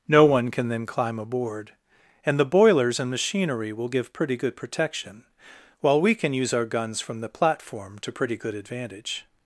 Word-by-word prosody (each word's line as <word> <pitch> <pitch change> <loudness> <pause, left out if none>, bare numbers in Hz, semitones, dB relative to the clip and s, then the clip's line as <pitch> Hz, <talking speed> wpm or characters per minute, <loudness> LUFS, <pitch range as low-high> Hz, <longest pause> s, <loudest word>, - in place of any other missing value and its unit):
No 150 0 +10
one 125 -4 +4
can 125 0 -2
then 115 -1 -4
climb 115 -1 -3
aboard, 110 -2 -6 0.5
and 150 -1 +1
the 145 - +6
boilers 160 - +6
and 130 -2 -3
machinery 125 - -1
will 120 +3 -6
give 125 -2 -3
pretty 150 -7 -2
good 120 - -4
protection, 120 - -5 0.5
while 145 0 +4
we 215 +7 +5
can 160 -10 -1
use 130 -2 -1
our 120 -1 +1
guns 115 -1 -3
from 115 -1 -9
the 115 - -7
platform 115 - -2
to - - -8
pretty 130 -4 -3
good 110 0 -7
advantage." 105 0 -8
120 Hz, 185 wpm, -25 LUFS, 115-145 Hz, 0.5 s, No